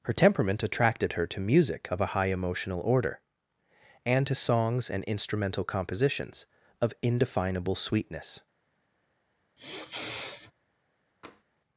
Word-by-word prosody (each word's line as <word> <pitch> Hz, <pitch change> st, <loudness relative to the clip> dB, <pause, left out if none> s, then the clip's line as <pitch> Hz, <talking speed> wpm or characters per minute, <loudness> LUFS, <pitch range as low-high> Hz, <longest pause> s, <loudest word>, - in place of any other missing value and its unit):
Her -, -, -2 dB
temperament 140 Hz, -, +4 dB
attracted 115 Hz, +1 st, +2 dB
her 85 Hz, -1 st, -1 dB
to -, -, -7 dB
music 135 Hz, -, +3 dB
of -, -, -2 dB
a -, -, +3 dB
high 95 Hz, -1 st, 0 dB
emotional 90 Hz, -1 st, -2 dB
order 125 Hz, +4 st, +1 dB, 0.8 s
and 130 Hz, +3 st, +4 dB
to 135 Hz, -, 0 dB
songs 120 Hz, -1 st, +2 dB
and 95 Hz, 0 st, -4 dB
instrumental 100 Hz, -2 st, -2 dB
compositions 95 Hz, +8 st, -2 dB, 0.4 s
of 120 Hz, -2 st, +1 dB
indefinable 95 Hz, -7 st, 0 dB
sweetness. 110 Hz, +3 st, -3 dB
110 Hz, 100 wpm, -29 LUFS, 95-120 Hz, 0.8 s, temperament